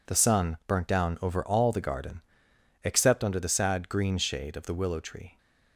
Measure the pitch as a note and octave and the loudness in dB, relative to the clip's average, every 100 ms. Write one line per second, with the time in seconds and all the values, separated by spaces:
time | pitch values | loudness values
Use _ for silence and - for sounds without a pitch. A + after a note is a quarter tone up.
0 | - F#2 A#2+ G#2+ F2 D#2+ - F#2+ F2 F#2+ | 0 2 4 4 2 -4 -2 -2 2 0
1 | E2+ E2+ F#2 F2+ - G#2+ A#2+ G#2+ D#2 C2+ | 0 -2 -2 -4 0 2 2 0 -4 -6
2 | C2 F#2 _ _ _ _ _ _ G2+ - | -8 -12 _ _ _ _ _ _ -2 4
3 | C3 B2 G#2+ F#2 E2+ - G2 F#2 F2+ G2+ | 4 4 0 -2 -2 0 0 0 -2 0
4 | G2 F#2+ - C2+ C#2+ - - F2 F#2+ D#2+ | 0 0 -2 -4 -8 -10 -6 -4 -2 -4
5 | - - - _ _ _ _ | -8 -14 -16 _ _ _ _